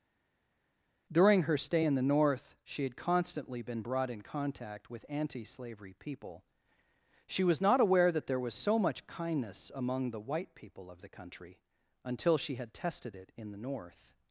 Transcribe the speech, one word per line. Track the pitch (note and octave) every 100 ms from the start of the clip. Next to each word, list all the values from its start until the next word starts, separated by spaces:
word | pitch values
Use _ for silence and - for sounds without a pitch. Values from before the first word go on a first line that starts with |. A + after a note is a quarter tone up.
| _ _ _ _ _ _ _ _ _ _ _
During | D3+ G3+ G3+
her | D#3 D3+
stay | - E3
in | D#3+
the | C3+
North | C3 D3 D3+ B2+ - _
she | - -
had | C3+ -
constantly | - F3+ - - B2+ B2
been | A#2 A#2
brought | A2 C3 C3
in | A2
contact | - D3+ C#3+ - A2 G#2 -
with | A#2+ -
anti | D3 D3+ B2+
slavery | G#2+ - A#2+ G#2+ G2
people. | F#2+ D3+ C3+ G2+ F2 _ _ _ _ _ _ _ _ _
She | -
was | F#3 D#3+
not | G3 C4
aware | G#3 F#3 F3
that | D#3+ -
there | B2+
was | B2
so | - - A3+
much | F3+ B2 -
kindness | - E3+ D#3 A2 - -
among | C#3 B2+ C3 B2+
the | A2
white | A2 D#3 -
people | - G2 - F#2
of | F2
the | F#2+
country | - F2+ - F2 F2+ _ _ _ _
until | B2+ B2 F3 D#3
she | - B2
had | A#2
tested | - F3 - A#2+
it | F#2+ F#2+ -
in | G#2+
the | G2+
North. | B2 C3 F2 - _ _ _